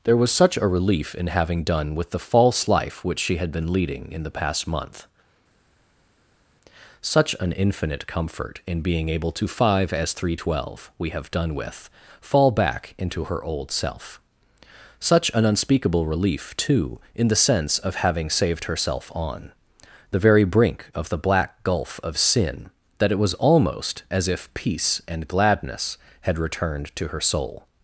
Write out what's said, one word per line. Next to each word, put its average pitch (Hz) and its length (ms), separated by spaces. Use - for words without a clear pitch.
There 117 140
was 120 140
such 180 260
a 107 100
relief 90 460
in 87 140
having 85 360
done 78 300
with 85 180
the 87 80
false 120 480
life 78 380
which 85 140
she 92 180
had 85 140
been 82 200
leading 87 400
in 80 120
the 73 80
past - 340
month; - 400
such - 380
an 90 140
infinite 87 540
comfort - 600
in 87 140
being 80 280
able 80 240
to - 140
five 95 460
as 80 200
three 87 240
twelve - 600
WE 82 140
HAVE 78 200
DONE 82 240
WITH - 360
fall 139 300
back 98 460
into 85 280
her - 180
old 71 280
self; - 500
such - 360
an 113 100
unspeakable 101 600
relief 82 500
too, 85 420
in 117 120
the 107 80
sense 85 440
of - 180
having 82 340
saved 85 340
herself 78 500
on. 80 380
the 98 60
very 107 260
brink 95 500
of 82 140
the 82 100
black 95 440
gulf - 400
of 80 160
sin, 73 520
that 104 120
it 101 80
was 104 160
almost 131 760
as 90 180
if - 260
peace - 540
and 82 180
gladness 92 680
had 87 160
returned 78 560
to 82 140
her 78 120
soul. - 460